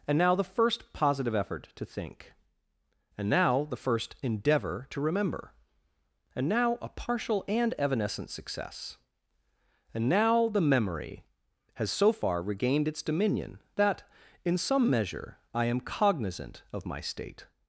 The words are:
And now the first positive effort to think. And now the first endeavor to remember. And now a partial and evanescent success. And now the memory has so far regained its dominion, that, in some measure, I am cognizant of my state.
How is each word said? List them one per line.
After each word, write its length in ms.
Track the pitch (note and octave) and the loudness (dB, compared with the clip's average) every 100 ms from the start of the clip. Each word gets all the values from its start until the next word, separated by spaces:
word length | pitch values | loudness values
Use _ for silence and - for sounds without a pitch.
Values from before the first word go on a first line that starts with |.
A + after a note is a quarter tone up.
| - | 2
And 100 | D3 | 2
now 180 | F3+ | 4
the 80 | F#3 | 2
first 500 | F#3+ - A#3 - - | 0 2 2 0 -8
positive 420 | - C#3+ C#3 B2 | 0 2 2 0
effort 340 | G#2+ F#2+ D#2+ - | 0 0 -6 -8
to 100 | - | -10
think. 480 | A2 - E2 - - _ _ _ _ _ _ _ _ - | -8 -6 -8 -10 -20 _ _ _ _ _ _ _ _ -4
And 120 | G2+ | 0
now 360 | D#3 E3+ B2+ | 2 4 2
the 120 | D3+ C3 | 0 -4
first 380 | - A2+ - - | 0 0 -2 -6
endeavor 640 | B2 A2 C#3+ D3+ G2 F#2 C3+ | -2 0 2 2 0 -6 -6
to 120 | C#3+ | -4
remember. 520 | D3+ F#3 G3+ - - _ _ _ _ _ _ _ _ | -2 0 -2 -4 -10 _ _ _ _ _ _ _ _
And 120 | A#2+ C#3 | -4 0
now 300 | A3+ A#3+ A#3+ | 0 0 -2
a 80 | - | -6
partial 540 | - - A#3 - G3+ - | -8 -4 -4 0 -2 0
and 260 | A3 A#3 - | 0 0 0
evanescent 520 | C#3+ B2 G#2 - F2+ | 0 2 0 -4 -8
success. 680 | - - - - - - - _ _ _ _ _ _ _ _ _ | -10 -10 -8 -8 -10 -14 -16 _ _ _ _ _ _ _ _ _
And 140 | A2+ A#2 | -2 2
now 420 | F#3+ A3+ A#3 A3+ | 2 4 4 2
the 120 | G3+ | 2
memory 640 | D#3 C3 G2+ D#2+ B1+ - - _ _ _ _ - | 4 4 2 -2 -6 -12 -18 _ _ _ _ -6
has 140 | G#2+ | -4
so 220 | - G#3 | 4 4
far 300 | G#3+ G2+ F2 | 4 0 0
regained 460 | F#2 G2+ B2 C#3+ D3+ | -2 0 2 2 0
its 140 | D3+ | -4
dominion, 580 | - D#3 G#3+ A2+ A1+ C#2+ _ - | -4 0 0 0 -4 -12 _ 0
that, 280 | G3+ - - - - _ | 0 0 -10 -20 -20 _
in 140 | F3 F3 | -2 -2
some 320 | - C4+ A#3 | 0 2 4
measure, 480 | B2 G2 D2 - - _ | 2 0 -4 -10 -16 _
I 120 | A#2+ A#2 | -2 0
am 140 | B2 | 0
cognizant 840 | - - G#3 E3+ G2+ - B1 - - | -4 2 2 2 -4 -4 -10 -12 -10
of 120 | G2+ F2+ | -8 -6
my 140 | D2 | -6
state. 480 | - - B1 - - _ | -8 -8 -10 -12 -20 _